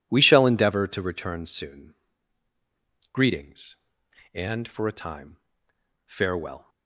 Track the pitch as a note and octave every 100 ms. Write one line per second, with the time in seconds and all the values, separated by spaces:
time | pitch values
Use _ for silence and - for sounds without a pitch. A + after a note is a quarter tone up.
0 | _ B2 D3 D3 C3 A2 G#2 G2+ G2 -
1 | F2+ E2 F#2+ E2+ E2 - D2+ C#2 D2 _
2 | _ _ _ _ _ _ _ _ _ _
3 | _ - C3 D#2+ C#2+ - - - _ _
4 | _ _ _ - F#2 A2+ A#2 - G#2+ -
5 | E2+ D2 C#2+ D#2+ _ _ _ _ _ _
6 | _ - F#2+ F2+ D2 C2+ _ _